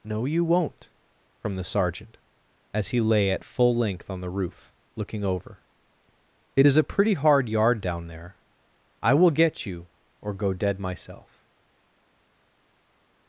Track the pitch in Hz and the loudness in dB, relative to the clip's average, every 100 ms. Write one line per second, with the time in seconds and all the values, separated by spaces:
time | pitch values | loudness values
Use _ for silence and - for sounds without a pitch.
0 | 107 107 131 165 170 175 156 - - _ | -6 -4 -2 0 2 2 0 -6 -20 _
1 | _ _ _ _ 107 95 92 104 90 - | _ _ _ _ -6 -4 -2 0 0 -2
2 | 90 - _ _ _ _ _ 107 104 120 | -16 -20 _ _ _ _ _ -4 -2 0
3 | 110 107 98 92 - - 123 120 113 90 | 2 2 2 -2 -6 0 2 2 -2 -4
4 | - 90 90 92 87 - - _ _ - | -8 -8 -6 -4 -4 -6 -20 _ _ -10
5 | 104 107 101 92 - 101 _ _ _ _ | -8 -4 -2 -2 -6 -20 _ _ _ _
6 | _ _ _ _ _ - 139 139 151 - | _ _ _ _ _ 2 4 4 2 0
7 | 214 165 151 143 123 107 113 117 95 85 | 2 2 4 2 2 2 2 2 -2 -4
8 | 85 82 87 - _ _ _ _ _ _ | -8 -12 -14 -18 _ _ _ _ _ _
9 | 113 143 175 147 165 - - 87 87 _ | 0 4 4 4 0 0 -8 -8 -12 _
10 | _ _ 104 98 101 95 101 95 95 87 | _ _ -8 -2 -2 0 -2 0 -6 -6
11 | - - - _ _ _ _ _ _ _ | -12 -18 -20 _ _ _ _ _ _ _
12 | _ _ _ _ _ _ _ _ _ _ | _ _ _ _ _ _ _ _ _ _
13 | _ _ | _ _